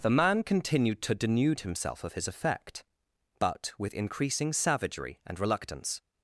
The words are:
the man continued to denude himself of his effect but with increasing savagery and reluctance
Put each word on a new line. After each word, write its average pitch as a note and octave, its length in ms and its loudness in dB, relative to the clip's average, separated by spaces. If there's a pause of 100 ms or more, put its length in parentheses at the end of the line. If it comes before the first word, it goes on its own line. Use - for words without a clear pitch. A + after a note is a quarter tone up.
the - 80 2
man F3 320 4
continued C#3 640 2
to - 100 0
denude A#2 460 2
himself - 440 -4
of E2+ 100 -6
his E2+ 140 -4
effect - 560 -4 (540)
but - 400 0
with G2+ 160 -4
increasing C#3 600 -2
savagery G2+ 720 -2
and E2+ 120 -8
reluctance G2+ 640 -2 (240)